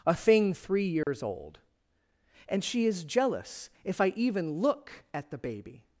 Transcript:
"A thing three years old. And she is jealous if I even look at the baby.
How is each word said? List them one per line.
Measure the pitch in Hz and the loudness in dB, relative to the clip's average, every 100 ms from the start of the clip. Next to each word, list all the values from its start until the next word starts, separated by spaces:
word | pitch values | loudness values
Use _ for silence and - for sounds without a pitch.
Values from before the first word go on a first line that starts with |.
"A | - | 2
thing | 165 - 220 208 | 2 6 6 4
three | 180 - 196 196 | 0 0 0 2
years | 160 151 135 | 0 0 -2
old. | 113 92 73 - _ _ _ _ _ _ _ - - | -4 -6 -12 -18 _ _ _ _ _ _ _ -20 -4
And | 196 | -4
she | - 240 | -2 0
is | 226 185 | 0 0
jealous | 156 240 262 117 - - - _ | -2 0 2 -2 -8 -14 -16 _
if | - 180 | -6 0
I | 190 | 0
even | 214 247 196 160 | 2 0 0 -2
look | 151 269 285 - - _ | 0 0 0 -8 -20 _
at | 147 - | -10 -10
the | 135 | -8
baby. | 131 107 101 120 _ _ | -6 -8 -12 -20 _ _